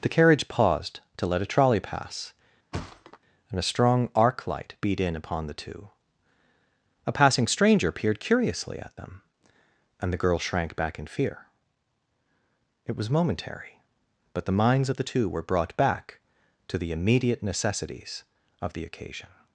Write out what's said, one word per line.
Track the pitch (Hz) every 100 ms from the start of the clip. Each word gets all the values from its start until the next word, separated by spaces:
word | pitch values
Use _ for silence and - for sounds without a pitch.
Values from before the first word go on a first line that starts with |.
The | 127
carriage | - 165 151 -
paused | - 104 78 92 - _ -
to | 95
let | 87
a |
trolley | 101 - 135 104
pass, | - - - - - _ _ _ _ - - - - - _ _ _
and | 92
a | -
strong | - 123 123 123
arc | - 117 - -
light | 73 - -
beat | 104 92
in | 92 80
upon | - 82 76
the |
two. | 73 - - 101 _ _ _ _ _ _ _ _ _ _ _
A | -
passing | - 139 131 113
stranger | - 208 214 85
peered | - 107 107
curiously | - 247 196 - - -
at | -
them, | - 95 95 _ _ _ _ _ _ _ _
and | 92
the | 87
girl | 92 85
shrank | - 92 82 -
back | 80 -
in | 76
fear. | - 139 - - _ _ _ _ _ _ _ _ _ _ _ _ _ -
It | 120
was | 107
momentary, | 151 165 85 - - - _ _ _ _ _ _
but | 87
the | 90
minds | 98 113 131 131
of | 123
the |
two | 127 131 98
were | 85
brought | - 92 82 -
back | 135 92 - - _ _ _ _ -
to | 87
the | 85
immediate | 80 92 127 123 117
necessities | 101 87 110 - - 62 - - _ _ _ _
of | 90
the | -
occasion. | 80 - - - - _ _